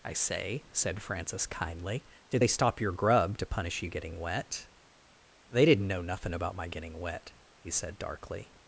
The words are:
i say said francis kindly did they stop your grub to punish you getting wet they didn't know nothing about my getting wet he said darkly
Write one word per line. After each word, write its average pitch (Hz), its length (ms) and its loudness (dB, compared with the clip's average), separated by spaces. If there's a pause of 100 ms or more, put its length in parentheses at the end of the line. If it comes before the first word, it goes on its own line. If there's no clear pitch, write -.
i - 100 -6
say 92 580 -2
said 92 300 -2
francis - 440 -4
kindly 87 600 -6 (240)
did 127 120 4
they 120 80 8
stop - 320 4
your 104 120 0
grub 104 480 4
to - 60 -2
punish - 380 -4
you 87 60 -4
getting 82 300 -8
wet 85 480 -6 (840)
they 123 140 8
didn't 107 220 6
know 95 140 0
nothing 87 320 -4
about 85 220 -2
my 90 120 -6
getting 82 320 -8
wet 85 340 -6 (240)
he - 140 -10
said - 280 -4
darkly - 520 -8 (180)